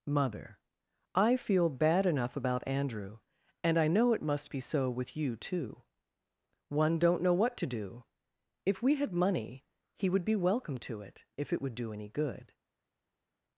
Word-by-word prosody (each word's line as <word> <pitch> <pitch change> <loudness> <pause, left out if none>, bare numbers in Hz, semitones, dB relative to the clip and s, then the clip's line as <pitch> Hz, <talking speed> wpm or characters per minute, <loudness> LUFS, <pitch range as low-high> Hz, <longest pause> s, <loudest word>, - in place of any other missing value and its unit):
Mother, 140 -6 -1 0.6
I 220 +7 +5
feel 185 -8 +2
bad 160 +7 +3
enough 130 -8 0
about 125 -2 -1
Andrew, 115 -7 -3 0.4
and 165 0 +3
I 160 -2 +4
know 230 +9 +5
it - - -2
must 145 -1 -2
be 135 - -5
so 130 0 0
with 125 0 -5
you 145 -6 -2
too 155 - -5 0.9
one 155 +3 +2
don't 170 +1 +4
know 180 0 +4
what 235 +7 +2
to - - -2
do; 115 -1 -7 0.6
if 195 +2 0
we 270 +5 +4
had 285 -9 -2
money 175 - 0 0.3
he 190 - -1
would 185 -1 +1
be 220 - +2
welcome 185 - 0
to 115 -3 -6
it, 100 - -16
if 145 - -4
it - - 0
would 135 -4 -4
do 115 -2 -5
any 105 0 -9
good. 145 +4 -4
150 Hz, 170 wpm, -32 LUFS, 125-180 Hz, 0.9 s, I